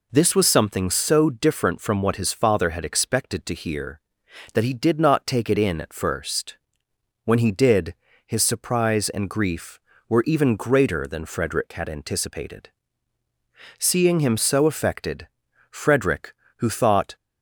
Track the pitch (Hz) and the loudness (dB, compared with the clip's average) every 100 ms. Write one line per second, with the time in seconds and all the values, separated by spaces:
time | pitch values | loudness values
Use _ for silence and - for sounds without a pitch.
0 | _ 123 170 190 175 135 104 101 92 - | _ 2 4 2 2 2 2 -2 -2 -2
1 | - 156 151 120 156 - 95 80 - 101 | 0 2 2 2 -2 0 -2 -2 -2 0
2 | 98 - 90 - 113 107 87 80 78 - | 0 -2 -6 0 0 2 0 -2 -6 -6
3 | - 127 - 87 - 85 87 73 67 69 | -4 -4 -4 -8 -6 -8 -6 -8 -8 -14
4 | _ _ _ - - - 113 123 160 151 | _ _ _ -20 -4 -2 -2 0 0 2
5 | 156 131 - 127 110 101 104 80 67 - | 4 2 0 -2 0 2 2 0 -8 -4
6 | 87 69 - - - - _ _ _ _ | -4 -4 -6 -8 -8 -18 _ _ _ _
7 | _ _ - 117 117 95 131 101 85 - | _ _ 0 2 2 2 4 4 0 -14
8 | _ _ _ 110 - 117 - 120 113 107 | _ _ _ -2 -2 -2 -4 -2 0 0
9 | - - 98 110 98 82 - - _ _ | -2 -6 -4 -2 -2 -2 -10 -20 _ _
10 | _ 113 139 156 143 107 113 135 131 80 | _ 0 2 2 2 0 0 2 2 -2
11 | 69 80 80 - 82 78 - - 80 73 | -6 -8 -8 -6 -2 -2 -4 -8 -8 -8
12 | - 95 - - 65 - - _ _ _ | -6 -6 -6 -10 -12 -14 -20 _ _ _
13 | _ _ _ _ _ _ - _ - 180 | _ _ _ _ _ _ -20 _ -2 4
14 | 180 175 139 110 - 139 151 - 101 - | 4 4 2 2 2 4 2 2 -4 -2
15 | 82 73 - _ _ _ _ - - 143 | -8 -8 -14 _ _ _ _ -2 2 2
16 | 95 73 - _ _ _ 117 - 117 98 | 2 -2 -6 _ _ _ -4 2 2 2
17 | - - _ _ | 0 -12 _ _